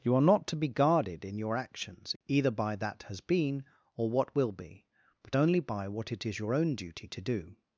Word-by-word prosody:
You 120 +1 +3
are 130 - +6
not 195 +8 +7
to - - -2
be 155 0 0
guarded 140 - +3
in 100 +1 -7
your 110 +1 -2
actions 130 -1 -5
either 140 -1 +4
by 105 -1 -2
that 105 0 -6
has 95 -2 -10
been 145 -6 +1 0.3
or 115 -1 0
what 130 +5 0
will 135 -5 +3
be, 90 -2 -16 0.4
but - - -2
only 165 +6 +5
by 100 - -4
what 110 +3 -6
it 115 - -6
is 110 -2 -3
your 110 +4 -1
own 155 -1 +2
duty 90 -6 -10
to - - -9
do. 95 -2 -4
115 Hz, 225 wpm, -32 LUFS, 105-140 Hz, 0.4 s, not